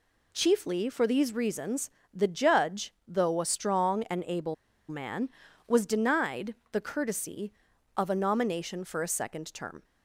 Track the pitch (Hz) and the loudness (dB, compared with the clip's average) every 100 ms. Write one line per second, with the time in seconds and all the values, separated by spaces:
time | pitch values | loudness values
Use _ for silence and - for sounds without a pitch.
0 | _ _ _ - 330 403 - 180 233 - | _ _ _ 0 4 4 2 -2 -2 0
1 | 226 254 269 220 226 170 147 262 - _ | 2 4 2 0 -2 -2 -4 -4 -6 _
2 | _ 185 202 165 285 277 156 202 - _ | _ -2 -2 4 4 6 4 -4 -12 _
3 | - 175 170 165 165 - 208 190 185 202 | -4 2 2 2 0 -2 0 2 2 0
4 | - 180 - 175 160 156 _ _ - 151 | -2 -4 -2 -4 -4 -8 _ _ -10 -6
5 | 131 135 254 - - _ - 233 202 214 | -4 -4 -4 -6 -20 _ 2 2 4 2
6 | 226 311 202 123 208 220 _ 208 - 294 | 2 2 0 -2 -8 -10 _ -4 -2 -2
7 | 254 190 - - 208 _ _ _ _ - | -2 -4 -6 -8 -10 _ _ _ _ -4
8 | 185 190 196 220 240 170 170 180 185 165 | 0 2 2 2 0 -2 -4 -10 -6 -6
9 | 165 - 113 156 160 - 101 82 _ _ | -4 -4 -4 -8 -12 -12 -12 -12 _ _